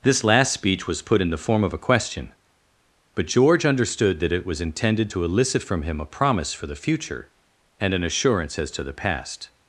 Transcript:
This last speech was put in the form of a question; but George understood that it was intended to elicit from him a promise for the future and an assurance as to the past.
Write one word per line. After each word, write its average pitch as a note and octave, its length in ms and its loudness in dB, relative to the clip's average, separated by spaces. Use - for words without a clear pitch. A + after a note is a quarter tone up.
This C3 200 4
last A#2 280 6
speech F#2+ 360 -2
was E2+ 160 -4
put G#2 180 2
in F2 80 0
the D#2+ 80 -2
form G#2+ 260 2
of F#2 100 0
a E2+ 40 -8
question; - 560 -2
but F2+ 140 -2
George D3+ 380 4
understood A#2 540 0
that D#2+ 120 0
it F2 160 -2
was E2 120 -4
intended G#2+ 520 0
to F2 160 -2
elicit A#2+ 360 2
from F2 200 -4
him D#2 180 -4
a D2 60 -6
promise A#2+ 480 -2
for - 140 -10
the C#2+ 80 -8
future D3+ 560 -6
and F#2+ 120 0
an F2 100 0
assurance E2+ 540 0
as D2+ 140 -4
to - 120 -8
the C#2 100 -8
past. - 560 -6